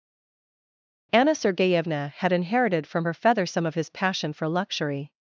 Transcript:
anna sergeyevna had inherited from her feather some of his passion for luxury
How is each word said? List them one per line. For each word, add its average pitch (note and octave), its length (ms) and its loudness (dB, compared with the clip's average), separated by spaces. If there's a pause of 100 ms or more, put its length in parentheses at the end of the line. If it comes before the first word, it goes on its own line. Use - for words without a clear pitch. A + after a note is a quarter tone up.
(1120)
anna C#4 220 4
sergeyevna E3+ 840 0
had F3+ 140 2
inherited F3+ 540 0
from E3 200 -4
her E3+ 100 -2
feather A3 320 2
some E3+ 200 -2
of D#3 100 -4
his E3 140 -2
passion F#3 440 -4
for D#3 160 -4
luxury D3+ 640 -4 (200)